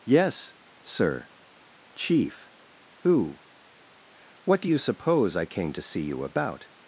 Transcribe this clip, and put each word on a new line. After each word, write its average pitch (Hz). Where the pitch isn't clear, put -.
Yes. 156
sir." 69
Chief. -
who 113
What 190
do 190
you 156
suppose 120
I 82
came 82
to 76
see -
you 69
about? 76